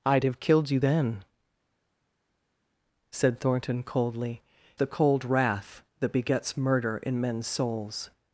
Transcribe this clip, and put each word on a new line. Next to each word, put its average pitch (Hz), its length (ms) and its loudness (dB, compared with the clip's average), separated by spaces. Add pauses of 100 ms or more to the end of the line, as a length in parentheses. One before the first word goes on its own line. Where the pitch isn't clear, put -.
"I'd 135 200 4
have 127 160 -2
killed 156 320 4
you 135 80 2
then," 131 480 0 (1900)
said 127 280 0
Thornton 127 440 -2
coldly, 120 580 -4 (360)
the 139 80 2
cold 139 400 2
wrath 123 580 0 (160)
that 123 140 -2
begets 127 420 -2
murder 127 440 0
in 123 200 -4
men's 117 280 -4
souls. 110 600 -4 (240)